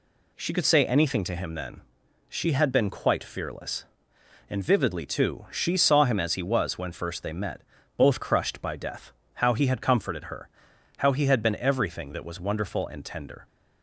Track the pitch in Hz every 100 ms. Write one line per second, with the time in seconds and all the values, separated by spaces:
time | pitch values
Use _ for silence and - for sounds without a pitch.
0 | _ _ _ - - 175 151 160 - 135
1 | 147 113 90 87 85 80 64 53 - _
2 | _ _ _ - 175 135 151 127 104 -
3 | 135 95 - - 78 52 - - - _
4 | _ _ _ - _ 101 95 190 127 87
5 | 71 - 107 71 - - - 180 - 147
6 | 131 104 85 - 90 110 82 - 90 -
7 | 87 - 80 82 98 - _ _ _ -
8 | 139 131 - 101 - - 85 78 - -
9 | - _ _ - 123 117 131 127 - 123
10 | - 78 - - - _ _ _ _ -
11 | 139 135 139 131 110 104 131 131 92 -
12 | 71 78 82 85 95 107 104 104 90 76
13 | - 82 69 - - _ _ _